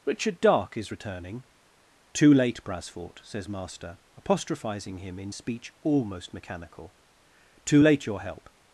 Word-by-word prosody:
Richard 225 Hz, -, -3 dB
Darke 205 Hz, -, +3 dB
is 105 Hz, -4 st, -8 dB
returning! 100 Hz, +5 st, -11 dB, 0.7 s
"Too 150 Hz, -1 st, +8 dB
late, 120 Hz, -4 st, +3 dB
Brasfort!" 90 Hz, -5 st, -11 dB
says -, -, -11 dB
master, 95 Hz, -5 st, -11 dB, 0.2 s
apostrophising 115 Hz, -, -4 dB
him 95 Hz, 0 st, -13 dB
in 100 Hz, +1 st, -11 dB
speech 120 Hz, +3 st, -9 dB
almost 115 Hz, -, -2 dB
mechanical, -, -, -14 dB, 0.7 s
"Too 145 Hz, -1 st, +7 dB
late 145 Hz, -1 st, +6 dB
your 105 Hz, -7 st, -6 dB
help. 95 Hz, -1 st, -13 dB
115 Hz, 130 wpm, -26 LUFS, 95-150 Hz, 0.7 s, Too